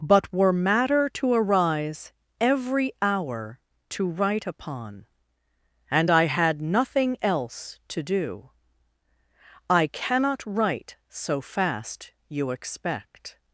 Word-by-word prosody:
But 195 Hz, +5 st, +5 dB
were 190 Hz, 0 st, +5 dB
matter 245 Hz, +11 st, +3 dB
to 260 Hz, -2 st, 0 dB
arise 170 Hz, -9 st, +1 dB, 0.3 s
every 265 Hz, +2 st, +2 dB
hour 130 Hz, -, -2 dB, 0.3 s
to 195 Hz, -, -2 dB
write 200 Hz, +4 st, -1 dB
upon, 120 Hz, -, -10 dB, 0.9 s
and 160 Hz, +4 st, +4 dB
I 165 Hz, 0 st, +6 dB
had 160 Hz, -2 st, +2 dB
nothing 255 Hz, -, +1 dB
else 155 Hz, -, -3 dB
to 165 Hz, -, -4 dB
do, 160 Hz, -6 st, -4 dB, 1.2 s
I 175 Hz, -4 st, +5 dB
cannot 260 Hz, -, 0 dB
write 205 Hz, -, -2 dB
so 140 Hz, -1 st, -3 dB
fast 160 Hz, -, -4 dB, 0.2 s
you 145 Hz, -3 st, -3 dB
expect. 125 Hz, -, -8 dB
180 Hz, 105 wpm, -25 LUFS, 150-220 Hz, 1.2 s, I